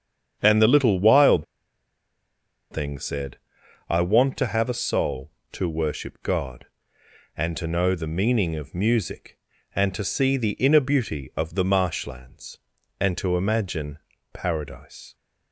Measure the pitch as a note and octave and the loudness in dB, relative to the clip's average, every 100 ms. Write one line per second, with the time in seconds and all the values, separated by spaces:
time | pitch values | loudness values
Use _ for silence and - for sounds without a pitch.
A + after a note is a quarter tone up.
0 | _ _ _ _ G#2+ G#2+ A2 C#3+ B2+ F#2 | _ _ _ _ 2 6 6 6 4 4
1 | G2+ C3+ C#3 F2+ - _ _ _ _ _ | 6 6 6 4 0 _ _ _ _ _
2 | _ _ _ _ _ _ _ - C#2+ C#2+ | _ _ _ _ _ _ _ -6 -4 -6
3 | - D2 C#2 - _ _ _ _ _ F2 | -6 -4 -6 -10 _ _ _ _ _ 0
4 | F2+ A2 C3+ - A#2+ A2+ A#2 A#2+ - G2 | 4 4 4 0 -2 0 -2 -4 -2 0
5 | D#2 C2 C2+ _ _ - F2+ D#2 D#2 D2 | 0 -4 -10 _ _ -4 -4 0 -2 -4
6 | - _ - F2 C2+ B1 - _ _ _ | -12 _ -4 -2 -4 -12 -20 _ _ _
7 | _ - _ - E2 D#2+ E2 E2+ F#2 F2+ | _ -20 _ -6 -4 -4 -2 0 0 0
8 | D#2+ E2 A2 B2 F2 D#2 D2 F2+ G#2+ A#2 | -2 0 0 2 0 -2 -6 -2 0 0
9 | - - - _ _ _ _ - G2 F#2 | -2 -12 -14 _ _ _ _ -2 -2 -2
10 | G2 - C3+ C3+ A2+ - C3+ D3+ C3 C#3 | -6 -2 0 2 -2 0 4 4 4 -2
11 | - D2+ C2+ - D#2+ E2+ F#2 F#2+ F2+ - | 0 -6 -6 -6 -4 0 2 2 0 -4
12 | - B1+ B1+ C2+ - - _ _ _ _ | -10 -12 -16 -18 -20 -20 _ _ _ _
13 | F#2+ F2+ F#2 F2+ G2 A2+ F#2+ D#2+ D2 C#2+ | -2 0 0 0 0 -2 -2 -6 -6 -10
14 | _ _ _ - F2+ D#2+ D2 - D2+ - | _ _ _ -6 -4 -4 -6 -12 -16 -20
15 | - _ _ _ _ | -20 _ _ _ _